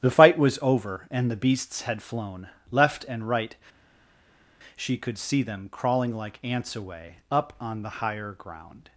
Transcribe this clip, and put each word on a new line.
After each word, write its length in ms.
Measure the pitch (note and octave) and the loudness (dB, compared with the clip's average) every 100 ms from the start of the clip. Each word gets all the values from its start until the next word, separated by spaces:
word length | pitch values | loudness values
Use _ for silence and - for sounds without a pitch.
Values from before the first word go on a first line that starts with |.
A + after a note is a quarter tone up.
The 100 | B2+ | 4
fight 300 | - D#3+ E3 | 10 10 10
was 200 | C#3 - | 2 4
over 440 | C3+ C3 G2+ F#2+ - | 0 0 -2 -10 -8
and 180 | B2+ B2 | -2 -2
the 140 | G#2+ | 0
beasts 380 | B2+ C3 - - | 0 0 -2 -10
had 200 | - G#2+ | -6 -6
flown, 460 | - A#2 G2+ F#2 F#2 - - | -6 -8 -8 -12 -16 -20 -4
left 320 | B2+ C#3+ - - | 4 4 2 -10
and 180 | A#2 A2 | -8 -2
right, 300 | A#2+ A2 - - _ _ _ _ _ _ _ _ _ - | -2 -4 -12 -20 _ _ _ _ _ _ _ _ _ -20
she 220 | - - B2 | -12 -6 -4
could 220 | - A2 | -4 -8
see 240 | - C#3 | -2 -2
them 260 | A2+ G2+ G2 | 0 -6 -12
crawling 460 | - B2+ B2+ B2 A2 | -4 0 0 0 -4
like 220 | G#2+ - | -10 -10
ants 320 | B2 B2 - | -4 -4 -4
away 420 | A2+ F#2+ E2 E2 - _ | -10 -12 -14 -16 -20 _
up 220 | C#3+ D3 - | -2 -2 -10
on 220 | A2+ A2 | -8 -6
the 180 | G#2 - | -8 -4
higher 360 | A2 G#2+ G#2 G2 | -4 -4 -10 -14
ground. 480 | F#2+ E2 E2+ - - | -16 -16 -18 -20 -20